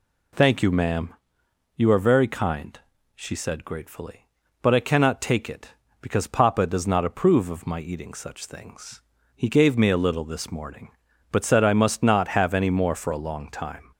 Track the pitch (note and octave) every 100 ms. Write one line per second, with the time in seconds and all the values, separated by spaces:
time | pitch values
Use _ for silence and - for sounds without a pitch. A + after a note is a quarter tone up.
0 | _ _ _ - C#3 A#2+ G2+ F2+ E2+ E2
1 | E2 - _ _ _ _ _ - A2+ G2+
2 | G#2 C3 B2 - F#2+ D2+ - - _ _
3 | _ _ - - - D#2+ - D#2+ - -
4 | D#2+ - _ _ _ _ A#2+ B2 - D3
5 | C3+ A#2+ - A#2+ - - - _ _ _
6 | - G#2+ - - A#2+ - F2+ F2+ F2+ F2+
7 | E2+ - F#3 D#3 F2 E2 - E2+ D#2+ F2
8 | D2+ - D#2 - - - - - - -
9 | _ _ _ _ A#2 D3 D3+ A#2+ G#2 F2+
10 | F2+ E2 D#2 D#2+ - D#2 D2+ - - _
11 | _ _ _ G2+ - A2+ G#2+ G#2 A2 -
12 | A#2 G#2 F#2 G#2 F#2 F#2+ F#2+ F#2 F2+ D#2+
13 | - D2+ D#2 D2+ D2 - D#2 D2 -